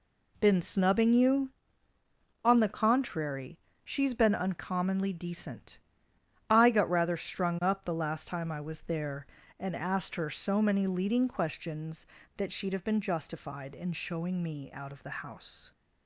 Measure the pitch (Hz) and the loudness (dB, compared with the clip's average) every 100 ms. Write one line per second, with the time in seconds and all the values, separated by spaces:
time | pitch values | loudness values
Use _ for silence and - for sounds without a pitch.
0 | _ _ _ _ 208 185 - - 185 196 | _ _ _ _ 4 4 2 2 4 4
1 | 226 240 254 277 269 _ _ _ _ _ | 4 6 6 2 -2 _ _ _ _ _
2 | _ _ _ _ 226 240 208 - 185 262 | _ _ _ _ 4 6 4 2 2 2
3 | 254 165 151 135 131 160 _ _ - - | 0 -2 -2 -4 -8 -14 _ _ -6 0
4 | 277 240 220 202 190 180 - 180 185 190 | 0 4 4 4 -2 -4 -4 -2 -2 0
5 | 196 175 175 170 - 110 - - _ _ | -2 -4 -6 -6 -8 -12 -14 -20 _ _
6 | _ _ _ _ _ 220 240 214 170 175 | _ _ _ _ _ 6 8 6 2 2
7 | 170 170 - - 175 170 180 185 - 165 | 2 -2 -4 -2 -2 0 0 0 -4 -2
8 | 156 156 - 175 165 151 147 156 - 160 | -2 -4 -6 -6 -4 -6 -6 -10 -4 -2
9 | 147 139 - - - _ 190 - 180 190 | -2 -6 -12 -20 -20 _ -6 -4 0 0
10 | - - 156 - - 196 214 196 190 180 | -2 -4 -4 -4 0 2 2 2 0 0
11 | 196 240 254 - 160 - 170 151 160 160 | 0 2 2 0 -2 -2 -8 -6 -6 -8
12 | - - - - 196 - 196 185 220 214 | -12 -20 -20 -6 -4 -2 -2 -4 0 0
13 | 196 165 - 165 151 139 139 - 180 160 | 0 -2 -4 -8 -8 -10 -12 -8 -6 -6
14 | - 165 175 185 165 151 139 135 139 139 | -6 -4 -2 -2 -4 -6 -8 -10 -10 -10
15 | - - 143 110 - - - _ _ _ | -10 -10 -10 -12 -12 -12 -14 _ _ _